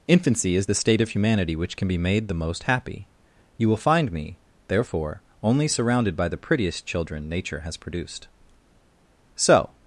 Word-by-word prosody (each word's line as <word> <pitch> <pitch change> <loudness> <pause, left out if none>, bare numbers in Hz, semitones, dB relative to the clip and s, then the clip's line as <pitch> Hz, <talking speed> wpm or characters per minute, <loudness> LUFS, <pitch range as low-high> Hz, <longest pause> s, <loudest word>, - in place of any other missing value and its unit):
Infancy 125 - +4
is 95 +2 +1
the 105 - 0
state 110 +2 +4
of 115 -1 +2
humanity 100 -6 +1
which 85 +3 -5
can 95 - -2
be 90 -1 -1
made 100 +5 0
the 95 - -4
most 85 0 -5
happy; 125 -5 -2 0.5
you 115 - +2
will 110 - +4
find 155 +1 +3
me, 75 -2 -9 0.3
therefore, 75 -2 -2 0.2
only 130 +8 +3
surrounded 120 -6 +1
by 85 -2 0
the - - -7
prettiest - - -1
children 75 -3 -5
nature 85 -3 -5
has 80 -1 -8
produced." 85 +2 -10 1.1
So - - +6
100 Hz, 170 wpm, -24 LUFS, 85-115 Hz, 1.1 s, So